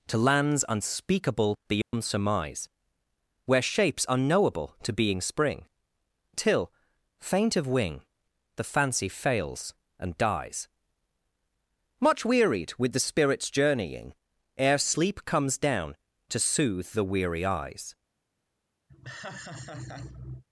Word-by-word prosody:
To 115 - -1
lands 140 +3 +4
unspeakable 115 - -1
beyond 110 +2 -2
surmise, 100 - -2 0.8
Where 130 0 +4
shapes 155 - +2
unknowable 135 +10 +1
to - - -3
being 100 -5 0
spring, - - -1 0.7
Till, - - +1 0.5
faint 215 +3 +1
of 165 -8 0
wing, 105 - -1 0.5
the - - -4
Fancy 130 -9 +1
fails 65 - -3 0.3
and 90 -3 -8
dies - - -2 1.3
Much 290 -2 +3
wearied 240 0 +2
with 125 0 -1
the 130 - +2
spirit's 140 +1 +1
journeying, 135 - 0 0.4
Ere 135 +2 +4
sleep 170 +7 +1
comes 140 -5 +1
down 110 - -1 0.3
to - - -2
soothe 90 -2 +1
the 105 -2 -1
weary 95 -2 -2
eyes. 95 -2 -5
130 Hz, 100 wpm, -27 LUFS, 100-145 Hz, 1.3 s, lands